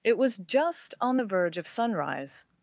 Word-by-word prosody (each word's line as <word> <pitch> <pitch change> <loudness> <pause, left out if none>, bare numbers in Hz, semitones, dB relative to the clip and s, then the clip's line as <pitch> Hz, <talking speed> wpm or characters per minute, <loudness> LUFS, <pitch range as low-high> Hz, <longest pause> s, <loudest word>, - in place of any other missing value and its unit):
It 230 +1 +4
was 255 -5 +2
just 300 - +1
on 250 +1 +2
the 255 -1 +2
verge 180 -4 0
of 175 - -6
sunrise. 220 - -2
230 Hz, 185 wpm, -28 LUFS, 180-255 Hz, -, It